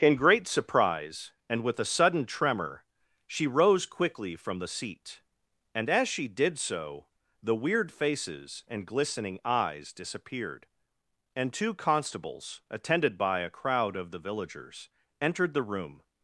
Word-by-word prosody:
In 150 -1 +9
great 130 - +7
surprise, 80 -1 +1 0.2
and 115 -1 -1
with 120 -1 -1
a - - 0
sudden 170 -4 +5
tremor, 105 - -1 0.4
she 155 - -1
rose 175 +7 +6
quickly 110 - -3
from 90 +2 -6
the 90 0 -6
seat; - - -8 0.5
and, 110 0 0
as 255 -1 +5
she - - -2
did 135 - +1
so, 75 - -4 0.4
the 115 - +2
weird 180 - +1
faces 145 - -3
and 100 -5 -7
glistening 115 -7 -2
eyes 75 - 0
disappeared, - - -8 0.7
and 130 -1 -1
two 220 - -1
constables, 155 -5 -2
attended 160 - +1
by 95 -2 +1
a 85 - -4
crowd 125 -6 0
of 90 -2 -8
the 90 - -9
villagers, 105 +5 -9 0.3
entered 170 +2 +1
the 140 -2 +1
room. 95 -9 -7
120 Hz, 145 wpm, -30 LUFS, 95-150 Hz, 0.7 s, In